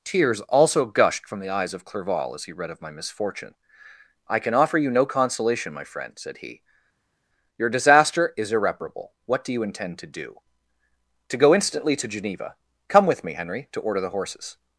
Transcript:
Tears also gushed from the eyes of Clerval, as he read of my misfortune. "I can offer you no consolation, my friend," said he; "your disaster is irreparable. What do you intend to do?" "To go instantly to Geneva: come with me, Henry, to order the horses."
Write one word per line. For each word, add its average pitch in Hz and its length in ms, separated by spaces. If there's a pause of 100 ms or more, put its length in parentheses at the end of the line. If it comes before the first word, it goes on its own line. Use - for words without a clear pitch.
Tears 123 380
also 143 440
gushed 107 400
from 107 140
the 95 100
eyes 95 240
of 92 120
Clerval, 87 480
as - 120
he 87 80
read 82 180
of 80 100
my 80 80
misfortune. 78 640 (720)
"I 113 120
can 117 160
offer 156 240
you 143 100
no 123 160
consolation, 120 680
my 73 100
friend," 65 340
said - 200
he; 58 260 (960)
"your 117 100
disaster 147 680
is 107 160
irreparable. - 580 (140)
What 127 180
do 131 80
you 120 120
intend 92 360
to 82 80
do?" 71 320 (880)
"To 131 100
go 143 160
instantly 151 440
to 120 100
Geneva: 101 480 (320)
come 202 180
with 151 160
me, 82 120
Henry, 90 400
to - 80
order 101 180
the 92 120
horses." - 440 (220)